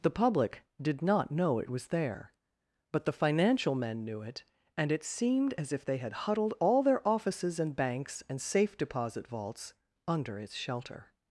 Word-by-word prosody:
The 165 - +4
public 230 +8 +2 0.2
did 150 -1 -1
not 200 -1 +3
know 160 -6 +2
it 110 - -6
was 125 0 -5
there, 160 -7 -3 0.6
but - - -1
the - - +1
financial 165 - +4
men 115 -3 -3
knew 110 -1 -7
it, 115 +4 -10 0.3
and 155 -1 +1
it 155 0 +1
seemed 260 +3 +2
as 150 -3 -5
if 140 -1 -3
they 135 0 0
had 115 -5 -7
huddled 215 - 0
all 255 +5 +6
their 270 -6 +4
offices 195 -5 +1
and 155 -3 -1
banks 130 +1 -2
and 135 0 -6
safe 200 +5 +2
deposit 120 -6 -4
vaults 105 -4 -8 0.3
under 135 -11 -2
its 105 -1 -11
shelter. 125 -2 -7
150 Hz, 180 wpm, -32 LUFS, 125-200 Hz, 0.6 s, all